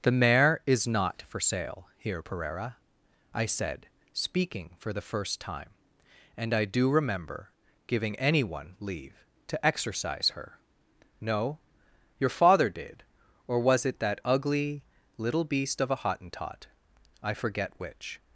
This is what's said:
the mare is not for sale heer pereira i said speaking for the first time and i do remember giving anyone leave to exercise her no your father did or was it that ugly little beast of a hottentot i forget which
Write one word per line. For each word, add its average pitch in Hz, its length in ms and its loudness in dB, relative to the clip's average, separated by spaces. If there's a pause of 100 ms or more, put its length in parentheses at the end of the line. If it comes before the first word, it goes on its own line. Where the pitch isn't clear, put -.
the 127 80 4
mare 127 540 6
is 131 220 4
not 104 400 0
for - 120 -8
sale - 480 -2 (100)
heer 92 260 -4
pereira 87 540 -6 (560)
i 113 120 0
said 85 420 -4 (260)
speaking 98 680 -2
for 107 140 -6
the 101 80 -4
first - 380 -4
time 76 300 -10 (640)
and 113 180 -2
i 107 120 4
do 123 240 2
remember 117 640 -2 (340)
giving 107 320 -2
anyone 104 600 0
leave 95 460 -8 (220)
to - 180 -6
exercise - 640 -2
her - 300 -10 (600)
no 110 400 -2 (580)
your 131 120 2
father 170 400 6
did - 340 -12 (440)
or 123 120 0
was 127 260 4
it 131 140 -2
that 104 240 -2
ugly 143 600 0 (340)
little 123 260 0
beast 135 380 -2
of 131 100 0
a 131 60 0
hottentot - 720 -6 (540)
i 107 120 -4
forget - 460 -4
which - 420 -12 (140)